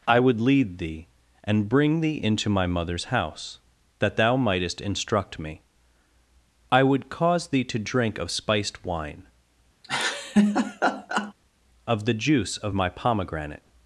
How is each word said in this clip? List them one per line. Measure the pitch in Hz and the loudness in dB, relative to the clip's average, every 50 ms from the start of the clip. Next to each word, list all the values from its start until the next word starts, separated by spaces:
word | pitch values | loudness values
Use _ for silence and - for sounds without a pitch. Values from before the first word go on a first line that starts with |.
| _ | _
I | - 120 123 | 4 4 6
would | 127 131 123 107 | 6 4 4 4
lead | 113 131 139 139 131 101 87 87 | 2 4 4 4 2 0 -4 -8
Thee, | 87 80 78 80 85 _ _ _ _ _ _ _ - | -8 -8 -8 -10 -14 _ _ _ _ _ _ _ -2
and | 101 107 107 104 104 | 0 0 0 2 2
bring | 123 139 147 147 156 165 | 4 4 4 4 2 0
Thee | 160 156 151 - | 0 -2 -4 -2
into | - 107 107 104 - 110 | 0 0 0 0 0 0
my | 101 98 92 | 0 2 0
mother's | 90 87 87 85 85 87 85 - | 0 0 -2 -2 -2 -4 -6 -4
house, | - 127 117 90 78 - - - - - - _ _ _ _ _ _ _ _ | -2 -2 -2 -2 -4 -8 -12 -14 -16 -16 -18 _ _ _ _ _ _ _ _
That | 107 101 - | -2 0 2
Thou | - 110 113 127 | 2 2 4 4
mightest | 135 127 104 92 92 90 87 - - | 2 2 2 2 0 0 -4 -6 -6
instruct | - 101 95 - - - 117 101 95 - - | -6 -6 -4 -4 -2 0 0 0 0 -2 -10
me; | - 80 78 78 - _ _ _ _ _ _ _ _ _ _ _ _ _ _ _ _ _ _ _ _ _ _ | -12 -10 -10 -12 -14 _ _ _ _ _ _ _ _ _ _ _ _ _ _ _ _ _ _ _ _ _ _
I | 127 127 | 4 4
would | 135 135 139 131 - - | 6 4 4 2 -2 -8
cause | - - 165 170 175 170 - - | -4 0 0 2 2 0 -2 -2
Thee | - 131 120 | -2 -2 -2
to | - - | 0 -4
drink | 117 104 - - 127 117 110 104 | -4 -4 -2 0 0 0 0 -2
of | - 87 85 | -4 -6 -6
spiced | - - - - 107 107 101 - - - - | -6 -6 -2 0 0 0 0 -4 -8 -8 -8
wine, | 90 87 80 76 73 - 90 - - _ _ _ _ _ _ _ _ _ _ _ - - - - - - - - - - 208 208 208 - 262 226 - - - 202 151 147 - - - - - 208 208 - _ _ _ _ _ _ _ _ _ _ | -6 -6 -6 -6 -8 -12 -14 -20 -20 _ _ _ _ _ _ _ _ _ _ _ -8 -6 -4 -4 -4 -4 -6 -12 2 4 4 4 4 2 0 -2 -2 -4 -2 -2 -2 -2 -4 -10 -4 -4 -4 -4 -4 -14 _ _ _ _ _ _ _ _ _ _
Of | - 117 104 107 | -2 -2 0 0
the | 123 117 | -2 -2
juice | 107 107 139 156 127 98 - - | 0 2 2 2 2 2 -2 -6
of | - - 104 95 | -6 -6 -2 0
my | 95 92 90 | 0 0 0
pomegranate. | - - - 123 117 104 92 82 85 78 76 73 73 - _ _ _ _ _ | -2 -2 -2 0 0 0 -2 -4 -6 -6 -6 -8 -12 -14 _ _ _ _ _